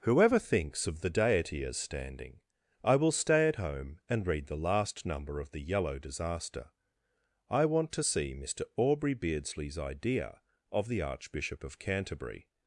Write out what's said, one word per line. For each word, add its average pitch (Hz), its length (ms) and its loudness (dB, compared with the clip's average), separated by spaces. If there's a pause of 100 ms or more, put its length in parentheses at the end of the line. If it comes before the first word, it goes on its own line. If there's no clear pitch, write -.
Whoever 208 360 6
thinks - 480 0
of 80 140 -4
the 90 100 0
Deity 87 560 2
as 62 100 -6
standing? 65 640 -8 (460)
I 127 100 6
will 156 160 4
stay 156 380 4
at - 80 -2
home 73 500 -4
and 113 180 0
read 76 220 0
the 76 80 -4
last 95 500 0
number 73 360 -4
of 69 100 -8
'The 76 80 -8
Yellow 76 400 0
Disaster.' 73 720 -6 (800)
I 139 160 4
want 160 280 2
to 156 100 -2
see 69 340 0
Mister - 280 -6 (120)
Aubrey 143 400 2
Beardsley's 78 640 -4
idea 71 640 -4 (300)
of 104 160 0
the 117 140 -2
Archbishop 71 600 -6
of - 160 -12
Canterbury. 80 680 -4 (200)